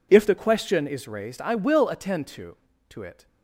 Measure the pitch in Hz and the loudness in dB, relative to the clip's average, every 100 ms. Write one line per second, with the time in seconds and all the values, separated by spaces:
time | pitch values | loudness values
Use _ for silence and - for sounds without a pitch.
0 | _ 202 214 190 220 - - 175 143 135 | _ 6 6 0 0 -2 0 -2 -2 -8
1 | - 107 104 127 156 233 208 311 240 165 | -10 -10 -10 -10 -6 -4 2 2 2 -2
2 | 185 180 135 - 87 - _ _ _ - | -6 -6 -6 -12 -16 -18 _ _ _ -14
3 | 90 - _ _ | -14 -16 _ _